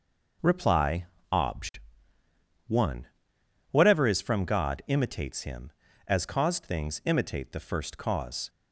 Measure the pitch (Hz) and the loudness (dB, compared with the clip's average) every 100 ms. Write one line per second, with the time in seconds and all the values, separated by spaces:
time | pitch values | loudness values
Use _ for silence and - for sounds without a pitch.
0 | _ _ _ _ 165 180 117 82 71 87 | _ _ _ _ 2 4 4 4 4 -2
1 | 87 _ _ 92 65 - - - - - | -6 _ _ 0 0 -4 -10 -12 -20 -20
2 | _ _ _ _ _ _ - 113 95 62 | _ _ _ _ _ _ -2 2 2 -2
3 | 64 _ _ _ _ _ _ 135 214 170 | -12 _ _ _ _ _ _ 4 6 6
4 | 127 95 - 110 90 104 73 69 - 143 | 2 0 0 -2 0 0 0 -4 -2 -2
5 | 131 - 69 - - 62 67 _ _ _ | 0 -4 -8 -6 -10 -10 -12 _ _ _
6 | - 95 - - 156 175 - 85 76 - | -2 -2 0 -2 0 -2 -4 -2 -2 -4
7 | - 160 - 76 65 80 - 85 - - | 0 0 0 -6 -6 -10 -4 -4 -4 -6
8 | - 90 62 - - _ _ | -2 -2 -4 -10 -12 _ _